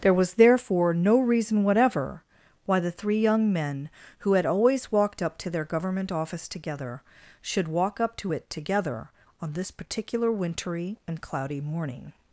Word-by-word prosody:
There 190 - +6
was 185 -1 +2
therefore 230 -7 +6
no 200 +8 +5
reason 230 -4 +2
whatever 225 +6 +2 0.4
why 190 -1 +3
the 175 -1 -2
three 210 +4 -1
young 220 -1 +3
men 145 -4 -3 0.3
who 200 - +2
had 185 -2 +3
always 250 +6 +2
walked 205 -2 +1
up 165 -2 -3
to 180 - -6
their 165 -3 -3
Government 190 +4 -3
office 160 0 -4
together 145 -7 -8 0.4
should 190 -5 -2
walk 180 +7 -1
up 230 0 -1
to 190 -5 -4
it 155 - -5
together 165 +2 -3 0.3
on 160 -3 -7
this 185 +4 -5
particular 230 +1 -3
wintry 180 0 -4
and 165 -1 -7
cloudy 140 +1 -6
morning. 150 -3 -7
185 Hz, 165 wpm, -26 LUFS, 160-215 Hz, 0.4 s, There